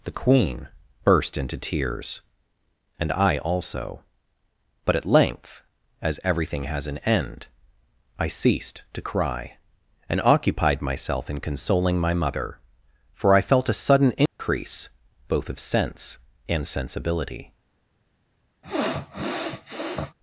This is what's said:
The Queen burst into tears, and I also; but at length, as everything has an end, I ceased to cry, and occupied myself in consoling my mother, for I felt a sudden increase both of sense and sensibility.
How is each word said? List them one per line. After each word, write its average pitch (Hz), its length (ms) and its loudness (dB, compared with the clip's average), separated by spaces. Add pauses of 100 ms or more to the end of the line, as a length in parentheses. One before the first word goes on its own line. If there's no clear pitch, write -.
The - 80 -6
Queen 76 560 0 (360)
burst 87 340 4
into 69 220 -4
tears, 62 640 -2 (760)
and 80 120 -2
I 90 260 2
also; 67 680 -4 (800)
but - 120 2
at 80 100 -2
length, 107 560 2 (400)
as 78 220 -2
everything 80 400 -2
has 71 240 -4
an 71 120 -6
end, 73 460 -2 (720)
I 82 100 -2
ceased - 540 2 (120)
to - 80 -8
cry, 64 560 -4 (520)
and 90 120 0
occupied 85 600 2
myself 67 480 -2
in 73 100 -4
consoling 90 600 0
my 85 160 0
mother, 71 420 -2 (560)
for 98 220 4
I 98 60 6
felt 131 280 2
a 107 40 0
sudden 139 440 6
increase - 720 0 (380)
both 76 240 -2
of - 80 -4
sense - 580 0 (320)
and 78 180 0
sensibility. 73 800 -2 (2750)